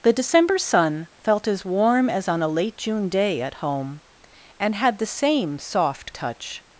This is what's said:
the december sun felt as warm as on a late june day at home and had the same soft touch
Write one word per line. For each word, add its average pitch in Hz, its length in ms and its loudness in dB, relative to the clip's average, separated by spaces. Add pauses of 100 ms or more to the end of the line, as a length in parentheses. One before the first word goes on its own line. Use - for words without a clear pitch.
the 233 100 6
december 330 440 2
sun 165 560 0
felt 214 340 0
as 196 160 -2
warm 226 460 2
as 190 180 -2
on 165 140 0
a 160 60 0
late 170 280 -2
june 214 320 -2
day 190 360 0
at 135 180 -8
home 139 400 -4 (580)
and 214 140 0
had 220 240 0
the 220 80 -4
same 220 540 0
soft - 560 -2
touch - 520 -8 (160)